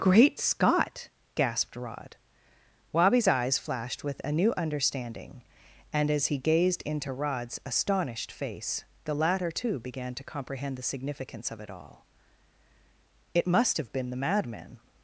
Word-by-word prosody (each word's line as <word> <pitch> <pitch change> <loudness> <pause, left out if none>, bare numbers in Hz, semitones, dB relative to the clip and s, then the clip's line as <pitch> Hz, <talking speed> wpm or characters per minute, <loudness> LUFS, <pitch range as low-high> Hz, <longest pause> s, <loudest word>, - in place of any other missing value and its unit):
"Great 220 +10 +8
Scott!" - - +2 0.3
gasped - - +1
Rod. - - -10 0.8
Wabi's 195 +6 +5
eyes 130 -5 +4
flashed 125 0 -5
with 140 -2 -5
a 150 - -2
new 190 +10 +3
understanding, 140 -6 -2 0.5
and 150 0 +2
as 150 -1 +3
he 145 - -1
gazed 165 +6 +3
into 150 -2 -3
Rod's 130 -3 -3
astonished 130 - 0
face - - -4 0.2
the 150 - -2
latter, 170 +3 +1
too, 225 - -1
began 125 +1 -7
to 135 - -8
comprehend 140 -2 -6
the 125 - -2
significance 130 -4 -5
of 115 - -10
it 105 -1 -12
all. 90 -2 -15 1.3
"It 170 - +3
must 185 +7 +4
have 140 -9 -3
been 130 -2 -3
the 125 - -6
madman!" 135 - -2
145 Hz, 145 wpm, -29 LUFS, 125-170 Hz, 1.3 s, Great